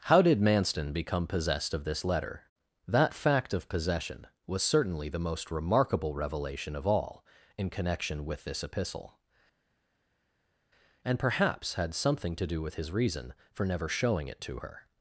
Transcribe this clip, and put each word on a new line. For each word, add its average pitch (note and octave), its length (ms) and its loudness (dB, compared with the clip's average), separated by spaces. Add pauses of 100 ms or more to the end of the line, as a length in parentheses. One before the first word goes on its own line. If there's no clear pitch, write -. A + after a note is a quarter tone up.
How F3 180 10
did D#3 180 6
Manston G2 520 4
become E2+ 340 -2
possessed D#2+ 480 0
of D2+ 80 -4
this D2+ 200 -4
letter? E2+ 420 -2 (420)
That B2 260 4
fact - 400 2
of F2+ 140 -2
possession E2 600 -2 (200)
was F#2+ 160 -2
certainly F2 480 2
the E2+ 100 -4
most E2 320 -4
remarkable E2 640 2
revelation C#2+ 640 -4
of D2 100 -8
all - 400 0 (320)
in F#2+ 140 -2
connection E2+ 520 -2
with D2 220 -6
this - 180 -6
epistle, - 560 -8 (1800)
and B2+ 140 0
perhaps C3 560 0
had E2+ 220 -2
something A2+ 400 0
to F#2+ 100 -2
do D#2+ 160 -2
with D#2 140 -6
his D#2+ 160 -6
reason E2+ 420 -2 (180)
for - 140 -2
never E2+ 240 0
showing F#2 380 0
it - 140 -10
to B1+ 180 -8
her. - 280 -14 (140)